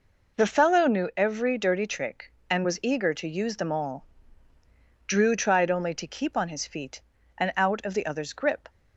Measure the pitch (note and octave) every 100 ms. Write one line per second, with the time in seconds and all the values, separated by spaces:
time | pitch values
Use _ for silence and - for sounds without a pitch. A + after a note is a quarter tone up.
0 | _ _ _ - G#3+ - D#4 F4+ D#4 G3+
1 | F3+ - G#3 G#3+ B3 B3 G3 F3+ G#3+ -
2 | B2 - - _ _ F3+ F3+ F3 A#3 C#4
3 | F#3 D3+ E3 E3 A3+ G#3 E3+ D#3 C#3+ C3
4 | - - - - _ _ _ _ _ _
5 | - G3 A3 A3+ - F#3 F3 F3+ F3 E3
6 | F3 - D4+ B3 F3 D3+ - D#3+ C3+ -
7 | _ _ _ - F#3 - F#3+ G3+ G#3 G3
8 | D#3+ D3+ D3 - C#4+ - - _ _